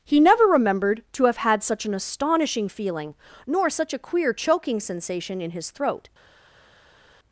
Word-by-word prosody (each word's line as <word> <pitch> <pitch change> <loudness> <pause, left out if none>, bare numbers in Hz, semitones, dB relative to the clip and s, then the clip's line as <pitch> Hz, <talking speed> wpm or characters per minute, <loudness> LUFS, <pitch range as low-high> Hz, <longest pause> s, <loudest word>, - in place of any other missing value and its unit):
He 295 0 +3
never 415 +8 +8
remembered 215 - +2
to 260 - +3
have 240 -1 +3
had 215 -2 +2
such 220 0 -3
an 210 - -3
astonishing 275 +2 -1
feeling, 170 -7 -7 0.3
nor 345 +4 +1
such 315 0 -3
a 270 - -5
queer 335 -7 -1
choking 315 -6 0
sensation 185 -1 -7
in 165 0 -7
his 170 -2 -8
throat. 280 - -5
225 Hz, 155 wpm, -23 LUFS, 195-305 Hz, 0.3 s, never